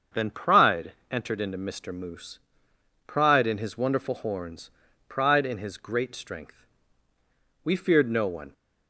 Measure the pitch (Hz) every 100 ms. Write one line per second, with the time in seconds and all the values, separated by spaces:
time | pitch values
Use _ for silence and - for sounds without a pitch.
0 | _ - 110 - - 196 127 87 80 _
1 | _ 123 - 107 101 92 98 - - 90
2 | 90 85 - - _ _ _ _ _ _
3 | - 143 151 143 113 104 107 - 131 135
4 | - 123 110 98 85 82 - _ _ _
5 | _ - 139 143 131 110 104 - - 117
6 | 127 - - 85 73 _ _ _ _ _
7 | _ _ _ _ _ _ 156 180 - 156
8 | 123 113 101 85 71 _ _ _